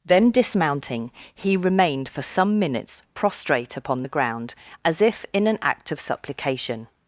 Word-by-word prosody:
Then 190 +7 +6
dismounting, 145 - +1 0.2
he 195 0 +1
remained 180 -8 +2
for 140 - -8
some 185 +10 +2
minutes 135 - -2
prostrate 155 - 0
upon 130 -1 -4
the 135 - -7
ground, 115 -2 -2 0.3
as 165 +2 +1
if 220 0 +3
in 200 +2 +3
an 220 -1 +2
act - - -1
of 155 - -4
supplication. 130 -5 -4
155 Hz, 155 wpm, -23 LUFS, 130-195 Hz, 0.3 s, Then